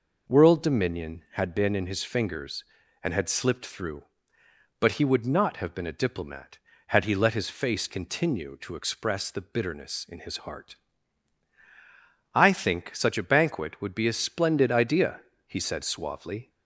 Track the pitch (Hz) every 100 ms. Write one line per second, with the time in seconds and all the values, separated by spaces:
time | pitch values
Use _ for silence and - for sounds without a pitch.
0 | _ _ - 131 160 170 165 123 90 85
1 | 80 82 _ - 95 85 101 101 92 95
2 | - 123 107 80 69 - _ _ _ _
3 | - 90 87 - 127 123 - - 87 73
4 | _ _ _ _ _ _ _ _ 113 -
5 | 143 127 117 160 202 - 90 - 85 76
6 | 127 - 73 71 - - _ _ - 104
7 | 98 95 110 110 92 - 131 107 - 98
8 | 87 - 170 110 71 69 - 85 - -
9 | 110 98 - - 90 117 95 73 69 -
10 | - - 87 - - - - - _ _
11 | _ _ _ _ _ _ - - - -
12 | _ _ _ 127 190 185 - 87 - -
13 | 120 - 85 139 160 - 78 - 101 92
14 | 113 113 - - 165 156 127 120 120 160
15 | 160 - _ _ _ 95 - 78 - -
16 | 76 73 80 104 127 _